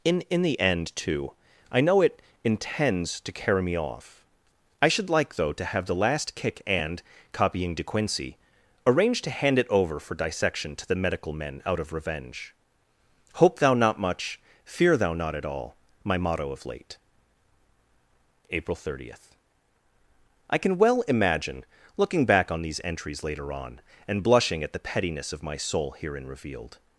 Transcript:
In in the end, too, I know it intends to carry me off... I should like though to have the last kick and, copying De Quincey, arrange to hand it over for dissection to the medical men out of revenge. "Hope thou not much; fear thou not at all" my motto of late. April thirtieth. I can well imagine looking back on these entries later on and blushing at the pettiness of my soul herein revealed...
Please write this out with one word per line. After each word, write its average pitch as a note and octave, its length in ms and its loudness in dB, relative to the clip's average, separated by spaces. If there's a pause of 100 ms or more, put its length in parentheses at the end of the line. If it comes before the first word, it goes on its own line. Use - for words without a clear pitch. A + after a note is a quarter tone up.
In E3+ 180 2 (100)
in F3 100 2
the E3+ 180 0
end, F2 360 0
too, C#2+ 380 -4 (380)
I B2+ 100 4
know F#3 200 4
it - 200 2 (220)
intends A2 760 0
to - 100 -10
carry F#2+ 300 0
me F2 160 -2
off... C#2 400 -8 (680)
I D3 40 6
should F#3+ 240 0
like D#3 240 2
though D2+ 180 0
to F#2 120 -6
have F#2+ 200 -2
the F#2 80 -2
last A2+ 400 0
kick - 320 -6
and, E2+ 380 -2 (300)
copying F2+ 420 0
De E2+ 80 -4
Quincey, G2+ 560 -4 (480)
arrange G3+ 340 4
to - 80 -6
hand C#3 300 2
it B2 100 0
over F2 300 2
for - 160 -10
dissection D#2+ 600 -2
to - 120 -14
the F2+ 80 -16
medical F2+ 380 -4
men D2 340 -8
out F2 120 -2
of D#2 140 -8
revenge. D#2 640 -8 (760)
"Hope E3+ 260 6
thou C3+ 160 6
not A2+ 240 4
much; - 420 -4 (240)
fear E3+ 320 4
thou F#2 160 2
not E2 220 -4
at C#2+ 100 -6
all" C#2 320 -8 (260)
my F#2 140 2
motto D#2+ 340 0
of C2+ 140 -12
late. - 320 -12 (1500)
April E2+ 260 -4
thirtieth. C2 600 -12 (1160)
I D#3 80 0
can F#3+ 200 2
well A#3+ 320 4
imagine E2 560 0 (320)
looking F#3 280 2
back G2 240 6
on E2 120 -2
these D#2+ 240 -6
entries D2+ 360 -6
later C#2+ 300 -6
on C2 300 -10 (260)
and G2+ 160 -2
blushing A2+ 400 4
at - 80 -6
the - 80 -8
pettiness E2 540 -4
of D#2 100 -12
my D2+ 140 -8
soul C#2+ 340 -4
herein C#2+ 340 -10
revealed... C2 520 -14 (220)